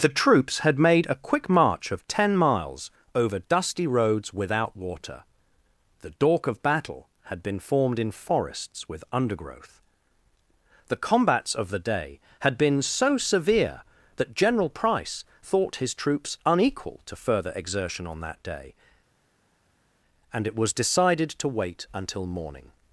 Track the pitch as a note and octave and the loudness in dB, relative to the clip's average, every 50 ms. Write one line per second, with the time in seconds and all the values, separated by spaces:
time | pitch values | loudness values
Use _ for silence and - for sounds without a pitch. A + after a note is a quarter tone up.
0 | - D3 C#3 - - C#4+ A#3+ D3 C3 - - - - D#3 C#3+ C3 D#3+ E3+ E3+ E3+ | 2 2 2 2 4 6 6 6 6 2 -4 2 2 2 4 6 4 6 6 4
1 | E3+ - C3+ - - - - D4 - - F#3 F3 D#3 A2+ E2+ - - - G2 F2+ | 4 0 -4 -6 -2 -2 -2 -2 2 2 4 6 6 4 2 -2 -4 -8 -8 -8
2 | _ - - - G#3 G#3 G3+ F#3 E3 D3 A#2+ F#2+ D#2+ C#2 C2 - - - _ _ | _ -4 0 0 2 2 4 4 4 4 4 2 -2 -6 -10 -12 -16 -16 _ _
3 | _ _ _ B2 A#2 A2 G2 F#2+ - _ E3+ F#3 F3+ - - - F3+ C#3+ B2 A#2+ | _ _ _ 0 0 2 0 -4 0 _ 0 2 2 -2 -4 -4 -2 0 2 4
4 | A2+ A2 G#2+ G#2+ G2+ - - G2 G2 F2+ G#2+ A2 A2+ - _ G2+ F#2 F2+ F2 D#2+ | 4 4 2 0 -2 -6 -6 -6 -2 -2 0 -2 -2 -4 _ -10 -8 -8 -8 -10
5 | - - C2+ C2 - _ _ _ _ _ _ _ _ _ _ _ _ _ _ _ | -12 -16 -16 -16 -20 _ _ _ _ _ _ _ _ _ _ _ _ _ _ _
6 | - D#2+ D#2+ _ C#3 D3+ E3+ E3 - C3+ A2 _ - C#3+ D3 D#3 - - D2 C2 | -16 -16 -2 _ 2 4 4 2 0 -4 -6 _ -2 0 0 0 -4 -8 -14 -14
7 | - _ _ _ _ - G2 F2 - G2+ G2+ F#2+ - - C#3+ C#3 C3+ B2+ A#2+ A2+ | -16 _ _ _ _ -12 -12 -8 -6 -6 -6 -6 -4 -2 0 2 2 0 0 -2
8 | A2+ A2 - - - - E3+ C#3 F2+ C2+ - - - - _ - - - E2 D#2 | -4 -4 -6 -10 -4 -2 -2 -2 -2 -4 -8 -12 -14 -12 _ -16 -14 -12 -14 -14
9 | - _ - B2+ C3 A2+ G2+ D#2 D#2+ C#2 B1+ - - - - _ _ _ _ _ | -12 _ -2 -2 0 0 -2 -6 -8 -14 -14 -16 -20 -20 -20 _ _ _ _ _
10 | _ _ _ _ _ _ _ _ _ _ _ _ _ _ _ _ _ _ B2 - | _ _ _ _ _ _ _ _ _ _ _ _ _ _ _ _ _ _ -6 -6
11 | - - G#3+ A#3+ B3 F3+ C3 A2+ - - - A#2+ G#2+ F2 G2+ F#2+ E2+ A#2 G#2+ F2+ | 0 2 2 4 6 4 4 2 0 -4 -4 -4 -4 -4 -4 -4 -2 -2 -2 -2
12 | D#2 C#2 C#2 - _ _ _ _ - C#3 B2+ A2+ D3+ D3 C#3+ C#3 C3+ - - - | -4 -8 -12 -18 _ _ _ _ 0 0 2 4 2 2 4 2 0 -2 0 2
13 | B3+ C#4 C#4+ B3 - - G#3 F#3 D#3 F#3+ A3 A3 D3+ E2+ C2+ - - _ _ _ | 2 2 2 0 0 0 0 2 2 2 2 2 2 0 -2 -10 -20 _ _ _
14 | _ _ _ - C3 - A2+ - F#3 A3 A#3+ A3+ F#3 C#3+ - - - A3 G#3+ A#2 | _ _ _ -4 -4 -4 0 2 2 4 4 2 0 -2 -2 0 0 0 0 0
15 | E2 - - - - _ _ _ _ - - F#3+ F#3+ - - - C3 B2 - - | -4 -6 -12 -12 -14 _ _ _ _ 0 2 2 2 0 -2 -4 -4 -6 -4 -2
16 | - C#3+ D3 C#3+ - - - _ _ D#3 E3+ F3 G#3+ C#4 - - - - - - | 0 0 0 0 -2 -8 -12 _ _ 2 4 4 4 2 2 -2 -12 -12 -14 -14
17 | _ - - - - - A2+ G2+ E2 F2+ - G2 E2 F2+ F#2+ G2+ F#2 F2 - - | _ -16 -16 -6 -2 0 0 0 0 -4 -8 -8 -8 -4 -4 -4 -4 -4 -6 -8
18 | F2+ E2+ D#2+ D#2+ E2 D#2+ - _ - F#2 D#2+ C#2+ C2+ C2+ _ _ _ _ _ _ | -8 -10 -8 -8 -10 -10 -10 _ -10 -10 -10 -10 -12 -18 _ _ _ _ _ _
19 | _ _ _ _ _ _ _ _ _ _ _ _ _ _ _ _ _ _ _ _ | _ _ _ _ _ _ _ _ _ _ _ _ _ _ _ _ _ _ _ _
20 | _ _ _ _ _ _ - A#2 G#2 A2 G#2+ A2 A2+ G#2 - - A#2 - - F3+ | _ _ _ _ _ _ -6 -4 -4 -4 0 0 0 0 0 -2 -2 0 2 4
21 | F3+ F3+ F3 D3+ D#3+ D3+ - - - C#3+ B2+ G#2+ F#2+ F2+ F2 - - _ - G2 | 4 4 4 2 -2 -4 -4 -6 -6 -4 -2 -2 -4 -4 -6 -12 -18 _ -8 -8
22 | F#2+ - - G2 F#2+ F2+ F2+ F2+ E2 D2+ C#2 C2 B1+ B1 _ _ _ _ | -8 -6 -6 -6 -6 -4 -6 -6 -8 -8 -12 -14 -18 -20 _ _ _ _